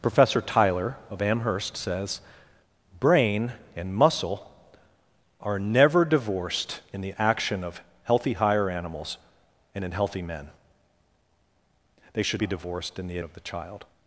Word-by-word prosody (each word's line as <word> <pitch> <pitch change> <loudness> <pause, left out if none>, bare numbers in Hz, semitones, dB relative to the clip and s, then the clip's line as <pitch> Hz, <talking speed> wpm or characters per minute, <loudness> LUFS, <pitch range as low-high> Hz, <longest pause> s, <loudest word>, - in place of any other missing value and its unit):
Professor - - +5
Tyler 100 +3 +2
of - - -9
Amherst 110 -1 0
says, 95 0 -4 0.8
"Brain 120 - +4 0.2
and 90 +3 -7
muscle 155 +10 +3 0.9
are 105 -1 -3
never 140 - +6
divorced 105 - -1
in 100 - -8
the 95 0 -7
action 110 -3 +1
of 85 -1 -9 0.2
healthy 120 +2 +2
higher 105 -3 +2
animals 85 -3 -7 0.6
and 100 - -5
in 90 - -6
healthy 95 0 -2
men. 80 -4 -10 1.6
They - - 0
should - - -1
be - - 0
divorced 90 +1 -6
in 90 - -6
the 90 0 -7
of 85 - -13
the - - -18
child."... - - -10
100 Hz, 130 wpm, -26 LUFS, 90-110 Hz, 1.6 s, never